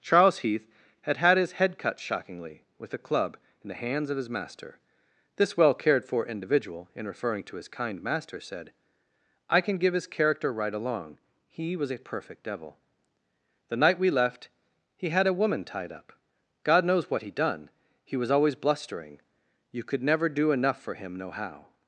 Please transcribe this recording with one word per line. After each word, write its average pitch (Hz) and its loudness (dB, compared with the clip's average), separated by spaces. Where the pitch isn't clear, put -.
Charles 180 6
Heath 110 -2
had 147 0
had 175 6
his 185 0
head 185 0
cut - -4
shockingly, 87 -6
with 113 -8
a - -6
club, 107 -2
in - -14
the 95 -8
hands 139 -4
of 143 -2
his 123 -6
master; - -8
this - 2
well 151 6
cared 139 2
for 117 0
individual 101 -2
in 110 -6
referring 104 -4
to - -14
his 87 -10
kind 110 -6
master, 120 -6
said: - -12
"I 180 4
can 196 -2
give 180 2
his 180 -2
character 151 0
right 107 -2
along, 107 -4
he 165 -4
was 147 -2
a 123 -6
perfect - -10
devil. 82 -8
The 117 -2
night 170 4
we 185 4
left, 123 0
he 180 -4
had 185 2
a 190 2
woman 180 0
tied 90 -8
up 78 -16
God 170 6
knows 180 2
what 123 0
he 107 -10
done. 92 -2
He - -6
was 123 0
always 147 4
blustering, 85 -4
you 120 -6
could 127 -2
never 156 2
do 147 2
enough 131 0
for 104 -8
him 92 -10
no 92 -8
how. 87 -10